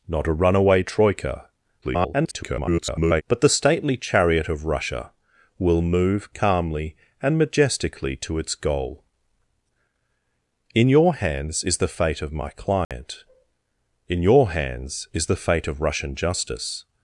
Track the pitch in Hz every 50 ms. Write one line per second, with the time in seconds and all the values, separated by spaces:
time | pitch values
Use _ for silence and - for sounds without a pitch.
0 | _ - 82 76 73 82 80 78 92 90 92 98 98 98 95 95 92 - - -
1 | 107 104 95 - - 67 - - - _ _ _ _ _ _ _ _ - - 85
2 | 92 - - 139 160 - - - - - 64 62 69 85 85 82 - - - 78
3 | 82 82 82 80 - _ 123 - - 139 - - - 139 165 - - 147 131 123
4 | - - - 104 90 85 82 80 76 - 82 73 78 78 73 67 - - 67 60
5 | 60 - _ _ _ _ _ _ _ _ _ _ 92 87 82 82 85 85 87 90
6 | 90 95 98 101 - - _ - 107 104 92 90 87 82 78 76 78 78 - _
7 | _ _ _ _ - 139 156 160 160 147 - - 147 127 - - - 80 - -
8 | - 67 67 - - - 80 80 78 - - _ - 76 73 69 65 65 67 -
9 | _ _ _ _ _ _ _ _ _ _ _ _ _ _ _ _ _ _ _ _
10 | _ _ _ _ _ _ _ _ _ _ _ _ _ _ _ 113 120 131 131 151
11 | 165 180 151 - 104 82 71 69 71 76 - - - 90 87 - 92 87 - -
12 | 87 80 76 - 78 73 78 76 64 69 - - - - 98 95 85 _ 64 62
13 | 67 - - - _ _ _ _ _ _ _ _ _ _ _ _ _ _ _ _
14 | _ _ 90 87 85 95 120 143 131 92 80 82 71 65 62 62 65 69 - -
15 | - _ - 82 78 - 95 - - - 85 80 - 82 71 71 78 76 71 -
16 | - 71 69 - 82 85 92 - - - 60 - - - - - - _ _ _